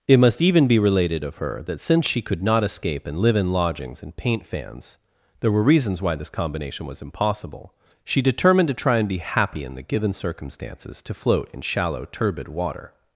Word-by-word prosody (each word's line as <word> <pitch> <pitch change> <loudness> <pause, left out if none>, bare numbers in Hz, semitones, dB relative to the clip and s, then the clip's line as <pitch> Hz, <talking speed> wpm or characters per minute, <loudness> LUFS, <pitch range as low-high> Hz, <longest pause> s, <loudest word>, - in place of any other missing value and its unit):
It 135 - +9
must 125 +2 +5
even 170 -5 +6
be 120 -2 +5
related 90 -6 +2
of 70 - -8
her - - -6
that - - -7
since 165 -1 +3
she 120 - +1
could 95 -4 -5
not 110 +2 +3
escape 85 -7 -3
and 75 +4 -6
live 115 +2 +4
in 95 -3 +1
lodgings 80 -8 -3
and 80 +3 -14
paint 115 -7 -2
fans 60 -5 -10 0.4
(there 115 - +2
were 105 0 +3
reasons 120 - +3
why 85 -4 0
this 75 0 -9
combination 75 -4 -6
was - - -11
impossible) 105 +5 -5 0.3
she 135 - 0
determined 180 +6 +5
to - - +1
try 125 -1 +2
and 110 -2 +1
be 95 -2 -3
happy 80 -1 -1
in 65 -1 -10
the 65 - -12
given 105 +8 -1
circumstances 85 -7 -9
to - - -7
float - - 0
in - - -12
shallow, - - -2
turbid - - -4
water. 85 -2 -7
100 Hz, 205 wpm, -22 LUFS, 80-120 Hz, 0.4 s, It